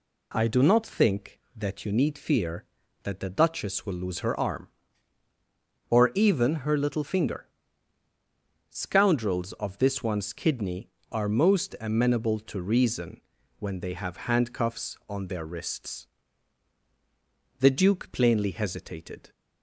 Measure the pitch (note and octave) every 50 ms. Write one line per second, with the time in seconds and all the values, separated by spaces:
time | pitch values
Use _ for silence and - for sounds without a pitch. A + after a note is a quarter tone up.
0 | _ _ _ _ _ _ - A2+ A2+ A2+ G#2+ B2+ C3 D#3+ G#3 A3+ - - - -
1 | D3 G#2+ F#2+ G2+ _ - - _ _ _ _ A2+ G#2 G2 - - - G#2+ G2 A2+
2 | C#3 D3+ D3 - - - D3+ A#2 F2+ E2 E2 F2+ _ _ _ _ _ _ _ _
3 | _ G2+ G2 - - F#2+ F#2 - D#3+ D#3+ - - - G2 - - - G#2 F#2 F2
4 | F2+ F#2 F2+ - - A2+ - - C3+ G#2 D#2+ - - _ _ _ _ _ _ _
5 | _ _ _ _ _ _ _ _ _ _ _ _ _ _ _ _ _ _ A#2 B2
6 | B2 A#2+ - F#3+ A3 G#3+ F3 B2+ A#2+ C3 E3 D3+ B2 D3 D3+ D3 C#3 D3 - D#3
7 | C#3+ - - F#3+ E3 A2+ E2 - - _ _ _ _ _ _ _ _ _ _ _
8 | _ _ _ _ _ _ _ _ _ _ _ _ _ _ - - - _ - F#3+
9 | G#3 G3+ E3+ A#2+ A2+ G#2 F2+ F2+ F2+ G2+ - - G#2 G2 F#2 _ B2+ C3+ - -
10 | - A2+ G#2+ G#2 G2 - - - - D#3+ C#3 A2+ G#2+ F#2 F2+ F#2 - _ _ _
11 | _ _ - A2 G#2 G#2 G#2 A#2 D3+ F#3 G3+ F3+ - - - - A2 A2 A2 A2+
12 | A#2+ B2 B2 A2+ A2+ A2+ A2 G#2+ - - - G2 F2+ F#2+ A2+ B2 B2+ A2+ - -
13 | E2+ D#2+ - - _ _ _ _ _ _ _ _ G#2 G2 F#2+ F2+ F#2 F#2 F2+ F2
14 | G2 F#2 F#2 - - - A#2+ A#2+ A#2+ A#2 - - A#2+ A#2 - - - - - _
15 | _ - G2+ G2+ G2 F2+ F#2+ E2+ D#2+ D#2+ E2+ E2+ - - - - - - - -
16 | - _ _ _ _ _ _ _ _ _ _ _ _ _ _ _ _ _ _ _
17 | _ _ _ _ _ _ _ _ _ _ _ _ B2+ C#3 C3 C#3+ F3+ G3 G3 F#3
18 | - - - - B2 A#2+ A#2 G#2+ G#2 G2+ F2+ G#2 G#2+ F#2 - F#2 _ - F2+ D#2+
19 | - - - - - - _ _ _ _ _ _